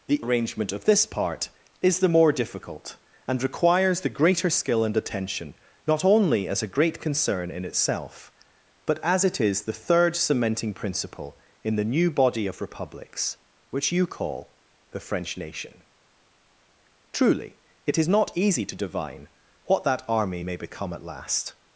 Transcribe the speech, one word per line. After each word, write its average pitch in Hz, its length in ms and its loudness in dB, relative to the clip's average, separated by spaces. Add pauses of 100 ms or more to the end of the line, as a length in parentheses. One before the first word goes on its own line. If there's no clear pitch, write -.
The 143 180 0
arrangement 117 520 -2
of 101 140 -6
this 202 200 6
part 90 440 -2 (320)
is 180 180 2
the 180 100 4
more 165 220 8
difficult, 98 680 -6 (300)
and 127 140 0
requires 175 600 2
the 131 80 -2
greater 175 400 2
skill 113 340 2
and 107 120 0
attention, 95 600 -4 (320)
not 156 160 2
only 175 440 4
as 101 140 -2
a 104 60 -4
great 156 320 0
concern 98 500 -2
in 90 140 -6
itself, - 680 -4 (540)
but 156 160 0
as 185 220 2
it - 160 0
is 101 240 2
the - 160 -6
third 170 360 4
cementing 113 580 0
principle - 640 -8 (240)
in 110 140 -2
the 104 100 0
new 156 260 2
body 127 340 2
of 92 140 -6
republics - 760 -8 (320)
which - 220 -2
you 180 140 2
call 73 520 -8 (340)
the 98 80 -6
French 90 360 -4
nation. - 460 -12 (1300)
Truly, 113 460 2 (300)
it 147 100 0
is 160 100 2
not 202 280 2
easy 175 300 2
to - 100 -10
divine 78 540 -6 (340)
what - 200 0
that 131 240 0
army 95 360 0
may 90 160 -4
become 90 340 -8
at 85 120 -8
last. - 500 -8 (220)